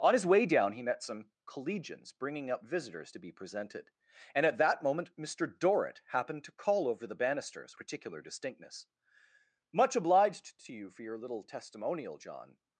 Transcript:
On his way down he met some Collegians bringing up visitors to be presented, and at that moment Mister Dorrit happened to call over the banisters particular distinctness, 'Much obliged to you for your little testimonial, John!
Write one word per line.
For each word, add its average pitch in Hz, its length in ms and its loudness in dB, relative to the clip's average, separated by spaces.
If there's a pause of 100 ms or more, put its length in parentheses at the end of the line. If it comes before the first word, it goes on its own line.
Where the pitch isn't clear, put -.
On 196 140 8
his 208 100 2
way 196 220 6
down 110 260 4
he 120 80 -12
met 120 220 -2
some 107 260 -10 (160)
Collegians 147 640 -8
bringing 143 380 -6
up 120 160 -2
visitors 113 460 -6
to - 100 -14
be 85 140 -12
presented, 98 580 -10 (420)
and 147 140 4
at 139 100 2
that 156 260 4
moment 156 340 0
Mister 156 280 -4
Dorrit 143 640 2
happened 143 380 -4
to - 80 -18
call 202 340 2
over 117 180 -2
the 104 120 -10
banisters 123 600 -4
particular 90 460 -12
distinctness, - 680 -12 (840)
'Much 254 240 2
obliged 185 720 4
to 131 80 -14
you 101 160 -12
for - 100 -20
your 113 160 -8
little 113 260 -8
testimonial, 113 760 -8
John! 65 400 -16 (200)